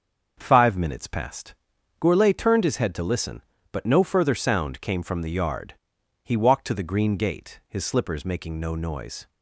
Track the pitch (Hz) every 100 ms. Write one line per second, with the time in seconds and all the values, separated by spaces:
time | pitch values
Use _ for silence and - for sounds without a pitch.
0 | _ _ _ _ - 127 120 92 82 65
1 | - - 64 - - - _ _ _ _
2 | 165 180 214 185 226 226 180 - 110 87
3 | 87 120 - 57 _ _ _ - - 147
4 | 190 190 147 117 - 101 73 65 - 92
5 | 82 87 80 87 82 60 - - _ _
6 | _ _ _ 117 117 135 - 98 82 98
7 | 107 98 104 73 - - _ 98 - 127
8 | - 78 90 87 80 80 82 82 82 73
9 | 57 - - _